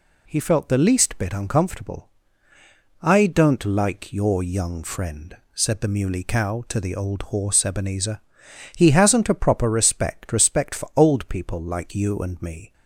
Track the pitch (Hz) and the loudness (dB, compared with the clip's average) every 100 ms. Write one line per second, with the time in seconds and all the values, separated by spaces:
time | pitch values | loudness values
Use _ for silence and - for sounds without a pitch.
0 | _ _ _ 151 - 156 - 131 180 254 | _ _ _ -6 2 0 2 2 4 4
1 | - - 92 101 101 143 185 - 101 90 | 0 -2 -6 -6 0 2 2 -4 -10 -12
2 | - _ _ _ _ _ - _ _ _ | -14 _ _ _ _ _ -20 _ _ _
3 | 156 202 208 160 156 131 104 101 101 92 | 2 4 4 4 4 4 0 0 -2 -4
4 | - 101 104 95 90 95 87 85 78 - | -10 -2 0 0 -2 -4 -4 -8 -8 -6
5 | 90 76 80 - _ - - 110 107 101 | -6 -8 -16 -20 _ -6 -4 -2 -2 -2
6 | 98 90 - 120 101 113 120 113 92 92 | -2 -4 -2 -2 -2 -6 -6 -6 -4 -4
7 | 98 98 - 104 101 98 104 95 98 95 | -4 -6 -4 -4 0 0 0 -4 -4 -4
8 | 101 107 _ _ - - - - 170 147 | -6 -8 _ _ -20 -20 -20 4 6 8
9 | 202 240 208 196 - 123 117 110 - - | 6 4 2 0 2 2 0 2 0 0
10 | 101 - - 110 - 151 139 - - - | -6 -6 -4 0 2 0 -4 -8 -4 4
11 | 156 135 - 92 - 87 85 87 - 104 | 4 4 -2 -8 -6 -8 -6 -6 -6 -4
12 | 101 101 92 90 85 82 101 _ | -2 -2 -6 -6 -10 -10 -18 _